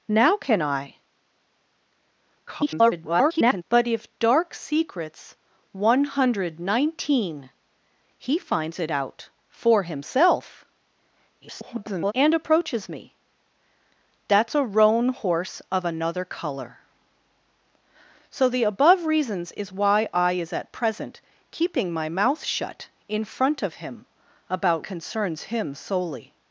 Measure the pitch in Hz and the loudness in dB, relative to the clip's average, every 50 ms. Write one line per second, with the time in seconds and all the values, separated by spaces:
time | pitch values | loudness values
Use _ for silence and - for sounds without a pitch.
0 | _ - 208 214 240 302 403 403 - - 233 185 156 147 143 135 139 147 - _ | _ 0 2 4 4 4 2 0 2 0 0 2 2 -2 -2 -4 -6 -10 -18 _
1 | _ _ _ _ _ _ _ _ _ _ _ _ _ _ _ _ _ _ _ _ | _ _ _ _ _ _ _ _ _ _ _ _ _ _ _ _ _ _ _ _
2 | _ _ _ _ _ _ _ _ _ - - - 294 - - 160 - - 170 165 | _ _ _ _ _ _ _ _ _ -18 -6 -4 -4 -4 2 4 4 4 4 0
3 | 160 170 165 175 262 311 339 320 226 240 233 180 - _ 240 240 233 240 233 208 | -4 0 2 2 2 2 2 2 2 2 2 0 -2 _ 2 2 4 2 -2 -4
4 | - _ _ _ - 226 247 311 349 _ - - - - 302 311 330 - - 185 | -4 _ _ _ 0 2 2 2 0 _ -10 -18 -6 -2 0 0 0 -2 -4 -8
5 | 160 156 _ - - - - _ _ _ _ _ _ _ - 190 196 220 247 269 | -8 -8 _ -16 -20 -20 -20 _ _ _ _ _ _ _ -6 0 2 4 4 4
6 | 285 285 - 269 262 247 233 202 185 170 160 160 170 190 208 247 285 311 320 - | 2 0 0 0 2 2 2 0 -2 -4 -4 -6 -4 -2 0 2 0 0 -2 -4
7 | - - 285 254 208 175 156 143 135 131 _ _ _ _ _ _ _ _ _ _ | -2 0 0 0 0 -2 -6 -8 -12 -16 _ _ _ _ _ _ _ _ _ _
8 | _ _ _ _ - - 285 381 - - 214 165 156 160 170 - 170 151 156 143 | _ _ _ _ -4 -2 -2 -2 0 -2 -2 0 0 -2 -4 -4 -4 -2 -2 -4
9 | 139 - _ - - - _ _ _ _ _ - - 233 233 208 180 170 160 139 | -4 -6 _ -18 -20 -20 _ _ _ _ _ -2 2 4 4 4 2 -2 -6 -8
10 | 143 - - 254 330 370 - 123 - - - - - _ _ _ _ _ _ _ | -8 -2 2 4 4 4 4 2 -2 -12 -20 -20 -20 _ _ _ _ _ _ _
11 | _ _ _ _ _ _ _ _ - - - - - - 240 226 202 - 202 175 | _ _ _ _ _ _ _ _ -20 -18 -16 -16 -16 -10 -10 -10 -8 -6 -6 -2
12 | 160 196 214 247 277 311 320 320 - - 311 339 339 - - 220 - - 160 123 | -2 -2 0 2 2 4 2 0 2 2 2 2 2 -2 -6 -6 -6 -6 -12 -12
13 | - - _ _ _ _ _ _ _ _ _ _ _ _ _ _ _ _ _ _ | -12 -18 _ _ _ _ _ _ _ _ _ _ _ _ _ _ _ _ _ _
14 | _ _ _ _ _ - 208 202 233 - - 294 269 220 196 214 214 214 220 233 | _ _ _ _ _ 2 4 4 4 2 0 0 0 2 4 4 4 6 4 2
15 | 240 254 247 - - 185 170 165 185 - - - - _ 190 185 175 170 165 165 | 0 0 -2 -2 -2 0 0 0 -2 -6 -10 -16 -8 _ -4 -2 -2 -2 -4 -2
16 | 165 165 170 180 180 _ - - - 156 139 139 123 113 - - _ _ _ _ | -4 -4 -4 -4 -8 _ -10 -8 -6 -6 -6 -6 -8 -10 -14 -20 _ _ _ _
17 | _ _ _ _ _ _ _ _ _ _ _ _ _ _ _ _ _ _ _ _ | _ _ _ _ _ _ _ _ _ _ _ _ _ _ _ _ _ _ _ _
18 | - - _ _ _ _ - - 269 254 226 254 233 208 196 - 277 320 381 359 | -20 -20 _ _ _ _ 0 2 2 2 4 2 0 0 2 4 6 6 6 6
19 | 339 311 311 311 285 240 208 180 175 - - - 202 - 190 190 202 202 202 214 | 4 0 0 0 0 0 -4 -6 -6 -8 -8 -10 -10 -8 -4 0 2 2 2 2
20 | 220 - - 180 180 180 180 180 170 165 175 147 - _ - - 247 220 214 - | 0 0 0 0 0 2 0 -2 -4 -4 -4 -6 -6 _ -8 -2 -2 -2 -2 -4
21 | 151 120 - - _ _ _ _ _ _ - - 320 359 - 294 196 175 170 165 | -10 -10 -12 -18 _ _ _ _ _ _ -4 -4 -4 -2 0 -2 -2 -2 -2 -4
22 | 156 156 165 190 202 240 302 - - - - - - - - - - - _ _ | -4 -2 -2 0 0 0 0 -2 -6 -8 -6 -6 -6 -8 -10 -14 -20 -20 _ _
23 | _ - 208 214 220 - - - 254 285 302 - 208 170 - - 170 139 120 107 | _ -6 -4 -4 -4 -6 -2 0 0 0 0 -2 -4 -6 -6 -8 -12 -12 -12 -12
24 | 113 _ _ _ _ _ _ _ _ _ 175 175 202 180 165 156 156 - 190 170 | -18 _ _ _ _ _ _ _ _ _ -4 0 2 0 0 0 -2 -8 -8 -10
25 | - - - 220 208 185 160 156 - - 233 233 202 147 143 - - - 202 185 | -10 -8 -4 -4 -2 -2 -4 -6 -8 -6 -4 -4 -4 -4 -6 -10 -6 -4 -2 -2
26 | 180 170 147 120 - - _ _ _ _ | -2 -2 -6 -8 -10 -16 _ _ _ _